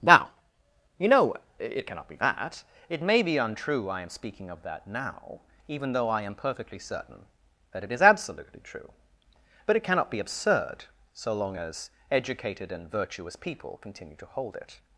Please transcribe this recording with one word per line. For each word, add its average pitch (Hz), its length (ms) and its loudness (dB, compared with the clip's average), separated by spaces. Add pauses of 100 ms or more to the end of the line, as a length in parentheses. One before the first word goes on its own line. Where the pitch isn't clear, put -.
Now, 165 280 8 (680)
you 185 100 2
know, 226 280 6 (240)
it 117 260 -4
cannot 85 240 -10
be 76 80 -14
that! 131 460 -2 (260)
It 160 120 -4
may 214 220 4
be 165 140 2
untrue 113 520 -2
I 92 120 -6
am 87 80 -12
speaking 98 400 -12
of 82 140 -14
that 82 240 -10
now, - 540 -10 (260)
even 139 260 -4
though 120 160 0
I 107 140 0
am 101 120 -8
perfectly 120 440 -6
certain - 460 -10 (460)
that 95 120 -8
it 101 80 -8
is 123 100 -2
absolutely 185 600 4
true - 300 -16 (760)
but 214 100 4
it 220 80 2
cannot 185 280 0
be 113 80 -4
absurd - 640 0 (300)
so - 200 -4
long 98 220 -2
as 82 360 -8 (220)
educated 120 600 -2
and 85 180 -10
virtuous 90 460 -6
people - 480 -10
continue 85 320 -16
to 92 100 -16
hold 127 300 -8
it. - 240 -16 (180)